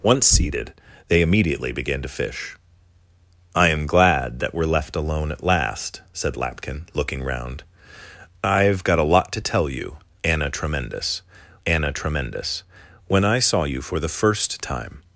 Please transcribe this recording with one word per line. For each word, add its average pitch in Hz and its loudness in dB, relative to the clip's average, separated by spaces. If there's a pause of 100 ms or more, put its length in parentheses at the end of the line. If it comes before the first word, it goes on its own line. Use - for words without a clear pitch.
Once 123 4
seated, - 2 (340)
they 85 4
immediately 80 2
began 65 -4
to 65 -6
fish. - -8 (960)
"I 85 4
am 78 0
glad 73 4
that - -4
we're 82 0
left 80 0
alone 76 -2
at - -8
last," 76 -2 (120)
said 67 -4
Lapkin, 64 -6
looking 65 -4
round. 62 -6 (800)
I've 98 4
got 85 4
a 80 4
lot 85 4
to 110 -6
tell 82 -2
you, - -10 (260)
Anna 78 0
tremendous 69 -6 (440)
Anna 76 0
tremendous... 67 -4 (460)
when 98 4
I 110 4
saw 95 2
you 67 -2
for 85 -4
the 78 -2
first - 0
time - -8 (140)